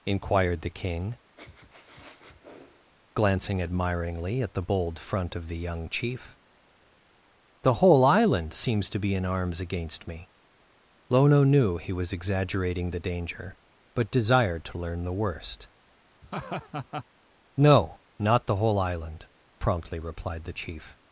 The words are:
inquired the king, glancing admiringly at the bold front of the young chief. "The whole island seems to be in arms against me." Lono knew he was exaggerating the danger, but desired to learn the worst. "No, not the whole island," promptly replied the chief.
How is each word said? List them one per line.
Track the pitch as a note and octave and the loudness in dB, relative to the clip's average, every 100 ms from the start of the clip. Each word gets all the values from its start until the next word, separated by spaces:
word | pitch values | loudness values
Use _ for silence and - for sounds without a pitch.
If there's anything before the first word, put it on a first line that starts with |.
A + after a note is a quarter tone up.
inquired | - G2 - G2+ F2+ E2+ | -2 -4 2 2 2 0
the | E2+ | -6
king, | - F#2 E2+ G2 B2 _ - - - - - - - - - - - - - - _ _ _ _ | -6 -6 -4 -6 -8 _ -20 -20 -20 -20 -20 -20 -20 -20 -20 -20 -20 -20 -20 -20 _ _ _ _
glancing | - G#2 F#2+ - G2 | 0 2 2 0 -2
admiringly | E2+ F2+ F2+ F2 E2+ E2+ F2 A2 | -2 -2 0 -2 -4 -6 -4 -4
at | F#2 | -4
the | - | -4
bold | F2 G2 E2+ E2 | -2 0 -2 -6
front | - G2+ F2 F#2 | -6 -4 -4 -6
of | E2 | -8
the | E2+ | -6
young | E2+ E2 E2 | -6 -6 -6
chief. | - A#2+ B2+ - - _ _ _ _ _ _ _ _ _ _ _ _ | -6 -6 -6 -14 -20 _ _ _ _ _ _ _ _ _ _ _ _
"The | C3 | 0
whole | A#2 F#3 C#3+ C3 | 4 6 8 8
island | F#3 A#3 G2+ D#2+ | 6 4 2 -2
seems | - - G#2+ F#2+ | -2 0 0 -2
to | G#2 | -2
be | G2+ | -2
in | F#2+ F#2 | -2 -2
arms | F#2 F2+ E2+ | -2 -2 -4
against | F2+ F#2 D#2+ - - | -6 -6 -6 -8 -10
me." | E2+ - _ _ _ _ _ _ _ _ | -14 -16 _ _ _ _ _ _ _ _
Lono | B2+ C#3+ C#3+ | 4 6 6
knew | C#3 C#3+ A2 E2+ | 6 6 4 0
he | - | -4
was | F#2 F2+ | -4 -4
exaggerating | F2+ G2 F#2+ F#2+ G2 F2+ F2+ F2+ | -4 -2 -2 -2 -2 -2 -2 -4
the | F2 | -4
danger, | F#2 F2 E2+ - F2+ - _ _ _ | -4 -6 -6 -10 -14 -16 _ _ _
but | - A2 | -4 0
desired | C3 A2 B2+ G#2 E2 - | 0 4 4 4 -2 -6
to | F2 | -6
learn | E2+ E2+ | -6 -4
the | F2 | -4
worst. | F#2 G#2+ D2 - - - _ _ _ _ _ - G3 - F3 - D3 - D3+ - _ _ _ _ - | -2 -2 -4 -12 -14 -16 _ _ _ _ _ -12 -10 -8 -10 -8 -12 -10 -12 -12 _ _ _ _ 4
"No, | D3 C3+ E2 - _ - | 6 6 4 -12 _ -2
not | G#2 A#2+ - | 2 2 2
the | G2 | 0
whole | A2 G2+ | 2 2
island," | F#2 F2 D#2+ D#2+ - _ _ _ | 0 -4 -8 -12 -18 _ _ _
promptly | - F2+ - E2 | 0 0 -4 -8
replied | D#2+ D#2+ F#2 E2 | -8 -8 -8 -8
the | F2 | -10
chief. | D#2+ - D#2+ - - _ | -10 -10 -12 -16 -20 _